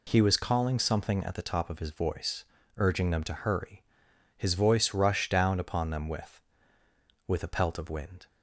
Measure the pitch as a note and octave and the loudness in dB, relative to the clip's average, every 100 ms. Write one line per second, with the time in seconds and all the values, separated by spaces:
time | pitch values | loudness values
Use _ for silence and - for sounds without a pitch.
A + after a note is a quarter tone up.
0 | - A#2 G#2 - - B2 B2 B2+ - G#2+ | 4 4 6 2 0 0 0 0 0 0
1 | - G2 F2 - - F2 - D#2 D#2+ - | 0 -2 -2 -6 -4 -2 -2 -6 -8 -2
2 | E2 - - - - _ _ - F#2+ F2 | -4 -2 -8 -8 -16 _ _ 0 2 2
3 | F2+ E2 D#2 E2+ A2+ F2+ - G2 _ _ | 0 0 -2 -4 -2 -2 -4 -18 _ _
4 | _ _ _ _ G2 F2+ G#2 A2+ - G2 | _ _ _ _ -4 2 4 4 2 2
5 | G2 G2 - F#2+ F#2 F#2 - F2 D#2+ D#2 | 2 2 0 2 4 0 -2 -2 -2 -4
6 | D#2 D#2+ - - _ _ _ _ _ _ | -4 -6 -10 -20 _ _ _ _ _ _
7 | _ _ - F2+ E2 - F2 E2 D2+ D#2 | _ _ -2 -2 -2 0 0 0 -6 -8
8 | D2 F2+ - _ | -8 -16 -20 _